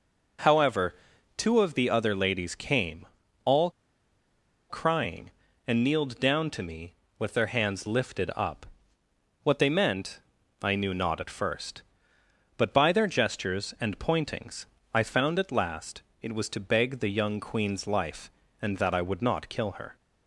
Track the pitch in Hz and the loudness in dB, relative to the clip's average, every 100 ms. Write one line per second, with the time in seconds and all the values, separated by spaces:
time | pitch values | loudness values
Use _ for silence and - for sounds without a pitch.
0 | _ _ _ - 156 151 143 104 90 - | _ _ _ 2 6 6 4 2 -2 -4
1 | _ _ _ - 214 233 190 135 123 113 | _ _ _ -4 2 4 2 2 2 2
2 | 110 98 95 92 87 - - 139 87 82 | 2 2 0 0 -4 -8 0 0 0 -8
3 | 90 _ _ _ - 143 175 _ _ _ | -18 _ _ _ 2 2 2 _ _ _
4 | _ _ _ _ _ _ _ - 160 165 | _ _ _ _ _ _ _ -2 0 0
5 | 107 82 - _ _ _ - 117 127 156 | -2 -6 -16 _ _ _ 0 2 2 2
6 | 143 120 131 147 156 - 87 80 85 _ | -2 0 0 2 -2 -6 -8 -8 -12 _
7 | _ _ 107 123 107 123 104 98 107 117 | _ _ -2 0 0 2 0 -2 0 0
8 | 127 - 90 - 95 73 - - _ _ | 0 -4 -4 -2 -4 -4 -18 -20 _ _
9 | _ _ _ _ - 135 139 170 180 95 | _ _ _ _ 0 2 2 2 0 0
10 | 95 - _ _ _ _ 101 101 98 92 | -6 -14 _ _ _ _ -2 0 0 0
11 | 90 80 - - 95 71 - - _ _ | 0 -2 -6 -4 -4 -4 -12 -14 _ _
12 | _ _ _ _ _ - 113 139 151 185 | _ _ _ _ _ 0 2 6 4 4
13 | 208 - 107 - 95 92 - - 113 95 | 2 2 0 0 -4 -4 -6 -6 -6 -2
14 | - 165 151 - - - - _ _ 110 | 0 0 -2 -8 -10 -16 -18 _ _ 0
15 | 113 127 143 175 190 120 87 80 - - | 2 2 2 0 0 0 0 -4 -12 -16
16 | _ _ 117 110 104 107 95 113 127 131 | _ _ -8 -4 -4 -6 0 2 2 -2
17 | 107 101 104 104 - 117 104 98 - 101 | -2 0 -2 -4 -4 -2 -2 -2 0 0
18 | 80 - - _ _ _ 107 98 95 87 | -2 -8 -18 _ _ _ -6 0 0 0
19 | 90 92 123 87 - - 107 - - - | -2 -2 0 -2 -4 -4 -4 -6 -14 -16
20 | _ _ | _ _